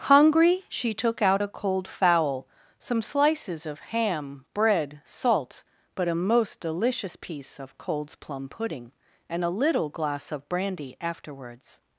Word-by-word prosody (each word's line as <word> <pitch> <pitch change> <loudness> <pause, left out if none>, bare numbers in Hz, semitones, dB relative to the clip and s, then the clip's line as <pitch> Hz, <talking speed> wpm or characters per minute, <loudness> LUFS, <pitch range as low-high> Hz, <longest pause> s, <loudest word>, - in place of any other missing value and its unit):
Hungry 325 +6 +7
she 230 -3 -2
took 230 +1 0
out 195 0 +5
a 205 - 0
cold 190 -2 -2
fowl, 165 -9 +2 0.3
some 230 -2 -1
slices 285 - +1
of 150 -1 -6
ham, 150 - -2
bread, 170 -10 +2
salt, 215 - -1 0.3
but 180 -2 -1
a 170 - +1
most 220 +6 +2
delicious 190 +4 -1
piece 145 -4 -10
of 135 0 -12
colds 150 0 -5
plum 135 -2 -8
pudding, 140 - -7 0.3
and 170 +1 -3
a 170 - +2
little 210 - +1
glass 145 -1 -4
of 145 -1 -6
brandy 180 -7 -3
afterwards. 135 -7 -9
175 Hz, 145 wpm, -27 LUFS, 150-225 Hz, 0.3 s, Hungry